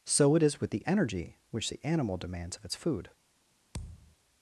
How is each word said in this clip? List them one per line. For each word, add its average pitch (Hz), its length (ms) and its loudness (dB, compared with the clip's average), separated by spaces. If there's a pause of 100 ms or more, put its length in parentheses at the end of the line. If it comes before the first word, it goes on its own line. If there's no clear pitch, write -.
So 147 300 6
it 165 60 6
is 147 180 4
with 104 120 -2
the 110 160 -4
energy 123 500 0 (140)
which 113 200 -4
the - 160 -10
animal 135 320 0
demands 90 380 -6
of - 100 -18
its - 120 -8
food. 123 320 -4 (1300)